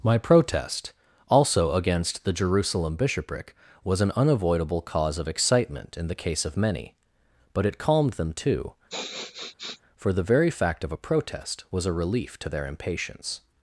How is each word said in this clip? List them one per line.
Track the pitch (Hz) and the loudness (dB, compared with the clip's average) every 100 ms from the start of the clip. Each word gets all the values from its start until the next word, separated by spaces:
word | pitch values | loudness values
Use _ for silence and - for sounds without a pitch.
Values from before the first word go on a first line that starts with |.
My | 110 113 | 4 2
Protest | - 170 - 73 64 - - _ _ _ _ | 6 6 6 -2 -4 -10 -12 _ _ _ _
also | 127 147 98 82 | 6 6 4 2
against | 90 92 87 85 - | 2 2 0 -2 -4
the | - | -4
Jerusalem | 87 92 98 95 92 82 | 0 2 2 0 -2 -2
Bishopric | 80 131 - - 67 - _ - - | -2 -2 -2 -6 -12 -12 _ -20 -10
was | 95 92 | -2 2
an | 98 | 2
unavoidable | - 143 131 85 85 78 85 | 4 4 4 2 2 2 -2
cause | - 82 78 80 | -2 -2 0 -2
of | 78 | -6
excitement | 78 - 123 - 67 - | -2 2 2 2 -8 -12
in | - 82 | -8 -6
the | 90 | -4
case | 90 80 | -4 -2
of | 80 95 | -4 0
many; | 107 78 - _ _ _ _ _ _ | 0 -2 -8 _ _ _ _ _ _
but | - 98 | -2 -2
it | - | -2
calmed | - 156 147 | 2 2 2
them | - 82 | -2 -6
too, | - 143 87 - _ _ - - - - - - - - - _ _ | -2 -2 -2 -4 _ _ -10 -10 -12 -14 -14 -16 -14 -16 -16 _ _
for | 104 | 0
the | 92 | 0
very | 92 127 165 | 4 4 4
fact | - 87 80 78 | 2 -2 -2 -6
of | |
a | 80 | -8
Protest | - 160 - - - - - | -2 -2 -2 -10 -10 -12 -4
was | 92 92 | -2 0
a | |
relief | 85 85 123 69 - | 0 0 -2 -4 -10
to | 80 | -6
their | 76 69 | -6 -6
impatience. | - - 87 - - - - _ _ | -6 -6 -6 -8 -10 -12 -12 _ _